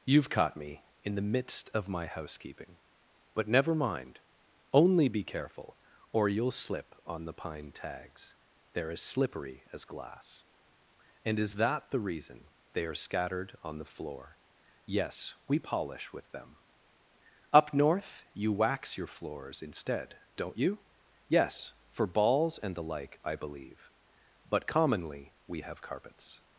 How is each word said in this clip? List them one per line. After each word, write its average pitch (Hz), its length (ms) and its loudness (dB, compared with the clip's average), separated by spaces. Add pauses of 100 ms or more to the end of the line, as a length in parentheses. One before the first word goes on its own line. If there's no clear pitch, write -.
"You've 135 280 4
caught 80 260 2
me 73 280 -10 (180)
in 104 100 -2
the 101 80 0
midst 113 540 -2
of 98 120 0
my 87 200 -2
housekeeping, - 720 -10 (560)
but 107 120 0
never 139 280 4
mind; 82 460 -2 (520)
only 165 360 8
be 104 140 0
careful, - 540 -8 (340)
or 107 160 4
you'll 113 300 2
slip - 380 -4 (100)
on 82 200 -6
the 80 120 -8
pine 76 340 -8
tags; - 640 -12 (400)
they're 82 160 -2
as 82 100 -4
slippery 73 720 -2
as - 140 -8
glass." - 580 -12 (800)
"And 110 140 0
is 107 200 0
that 127 340 0
the 131 80 0
reason 78 480 -6 (260)
they 85 140 0
are 78 80 -6
scattered 92 680 -2
on 78 160 -6
the 78 160 -10
floor?" 69 460 -10 (480)
"Yes, 98 480 -2 (120)
we 143 120 2
polish 73 520 -4
with - 200 -12
them. - 260 -14 (960)
Up 151 180 8
North 151 520 4 (100)
you 104 180 0
wax 110 460 0
your 87 100 -4
floors 71 540 -8
instead, 78 560 -4 (180)
don't 90 220 -4
you?" 175 240 2 (480)
"Yes, - 460 2 (160)
for 113 160 2
balls 127 520 4
and 95 160 -4
the 85 100 -4
like, 76 380 -6
I 78 140 -2
believe, 71 540 -10 (580)
but - 180 2
commonly 87 680 2 (100)
we 85 140 -6
have - 220 -10
carpets." - 580 -12 (200)